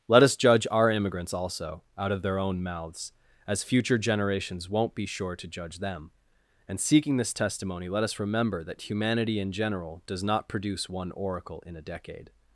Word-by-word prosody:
Let 120 Hz, +3 st, +11 dB
us 140 Hz, -1 st, +7 dB
judge 120 Hz, -5 st, +6 dB
our 110 Hz, 0 st, +6 dB
immigrants 95 Hz, -5 st, -2 dB
also 90 Hz, -3 st, -5 dB
out 100 Hz, 0 st, -2 dB
of 100 Hz, -2 st, -1 dB
their 95 Hz, +1 st, -1 dB
own 95 Hz, -1 st, -2 dB
mouths, 85 Hz, -2 st, -7 dB, 0.3 s
as -, -, 0 dB
future 125 Hz, 0 st, +3 dB
generations 100 Hz, -5 st, -1 dB
won't 110 Hz, +2 st, 0 dB
be 105 Hz, -, -4 dB
sure 95 Hz, -2 st, -5 dB
to 90 Hz, -, -12 dB
judge 85 Hz, 0 st, -10 dB
them. 90 Hz, -5 st, -7 dB, 0.6 s
And 95 Hz, +1 st, -7 dB
seeking 150 Hz, +4 st, +5 dB
this 115 Hz, -2 st, 0 dB
testimony 95 Hz, -5 st, -3 dB
let 105 Hz, +3 st, 0 dB
us 110 Hz, -, -2 dB
remember 105 Hz, -3 st, -1 dB
that 85 Hz, -, -11 dB
humanity 110 Hz, +1 st, 0 dB
in 95 Hz, -1 st, -3 dB
general 95 Hz, -5 st, -4 dB
does 95 Hz, -1 st, -5 dB
not 105 Hz, +2 st, 0 dB
produce 100 Hz, -5 st, -4 dB
one 90 Hz, -1 st, -7 dB
oracle 90 Hz, -4 st, -7 dB
in 85 Hz, 0 st, -13 dB
a 80 Hz, -, -14 dB
decade. -, -, -13 dB
100 Hz, 185 wpm, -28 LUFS, 90-110 Hz, 0.6 s, Let